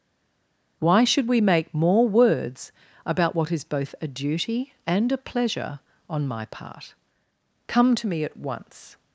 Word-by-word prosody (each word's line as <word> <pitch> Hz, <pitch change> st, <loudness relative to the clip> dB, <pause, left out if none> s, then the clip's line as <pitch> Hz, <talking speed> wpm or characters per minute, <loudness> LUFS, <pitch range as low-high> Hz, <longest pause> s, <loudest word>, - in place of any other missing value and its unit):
why 180 Hz, +9 st, +5 dB
should 250 Hz, +1 st, +3 dB
we 245 Hz, -2 st, +3 dB
make 170 Hz, -5 st, +2 dB
more 180 Hz, +10 st, +4 dB
words 220 Hz, -, +2 dB, 0.3 s
about 170 Hz, 0 st, 0 dB
what 165 Hz, 0 st, -1 dB
is 160 Hz, -5 st, -3 dB
both 140 Hz, -2 st, -5 dB
a 155 Hz, -, -4 dB
duty 165 Hz, -, -4 dB
and 200 Hz, +9 st, +1 dB
a 270 Hz, -, +1 dB
pleasure 245 Hz, -, -4 dB, 0.3 s
on 150 Hz, -3 st, -3 dB
my 115 Hz, -4 st, -6 dB
part? -, -, -15 dB, 0.7 s
Come 240 Hz, +1 st, +4 dB
to 230 Hz, -1 st, -4 dB
me 165 Hz, -5 st, -2 dB
at -, -, -7 dB
once!" -, -, -11 dB
175 Hz, 150 wpm, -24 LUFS, 155-235 Hz, 0.7 s, why